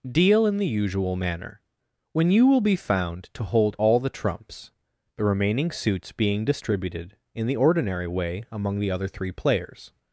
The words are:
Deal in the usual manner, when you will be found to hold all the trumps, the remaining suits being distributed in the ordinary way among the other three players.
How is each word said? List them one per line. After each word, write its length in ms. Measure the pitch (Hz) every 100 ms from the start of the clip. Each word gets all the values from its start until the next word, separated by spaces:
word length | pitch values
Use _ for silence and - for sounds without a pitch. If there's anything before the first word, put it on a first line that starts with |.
| 127
Deal 380 | 127 180 214 220
in 100 | 202
the 100 | 190
usual 480 | 107 104 95 92
manner, 460 | 92 90 85 - - _ _ _ _ _
when 200 | 160 165
you 160 | 208 254
will 140 | 269
be 140 | 208
found 500 | 190 - 95 87 85 -
to 80 | -
hold 340 | 104 117 107 -
all 220 | 107 120
the 100 | 131
trumps, 640 | - 101 82 - - - _ _ _ _ -
the 80 |
remaining 480 | 104 98 101 117 165
suits 400 | - 113 92 -
being 320 | - 104 104
distributed 720 | 110 139 - 101 92 87 92 _ _
in 120 | 113 113
the 100 | 127
ordinary 500 | 139 170 110 92 87
way 380 | 92 85 90 110
among 300 | 110 101 101
the 140 | 101
other 160 | 92 95
three 240 | - 92
players. 580 | - 147 101 - - - _ _